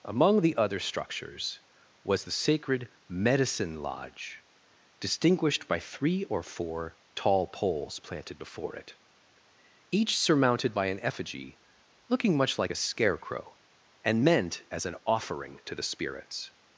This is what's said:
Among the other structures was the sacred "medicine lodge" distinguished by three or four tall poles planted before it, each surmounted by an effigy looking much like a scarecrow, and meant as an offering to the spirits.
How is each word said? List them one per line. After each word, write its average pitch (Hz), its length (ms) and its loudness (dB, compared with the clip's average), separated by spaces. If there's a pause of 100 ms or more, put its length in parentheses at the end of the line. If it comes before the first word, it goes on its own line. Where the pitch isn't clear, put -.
Among 165 380 4
the 165 140 4
other 101 240 2
structures - 800 -8 (440)
was 95 200 2
the 92 80 -10
sacred 131 580 0 (180)
"medicine 98 760 0
lodge" 65 600 -10 (560)
distinguished - 680 2
by 87 120 2
three 180 440 -2
or 98 180 -2
four 82 560 -6 (160)
tall 95 340 4
poles - 520 -2
planted 78 400 -12
before - 360 -8
it, - 200 -16 (960)
each 220 260 2
surmounted 127 560 4
by 98 140 2
an 95 140 -2
effigy 69 580 -6 (500)
looking 233 260 2
much 135 220 2
like 95 160 0
a - 60 -4
scarecrow, - 800 -2 (480)
and 113 200 4
meant 131 480 2
as 85 140 -6
an 87 120 -6 (100)
offering 73 580 -4
to - 120 -10
the 76 60 -8
spirits. - 720 -8 (260)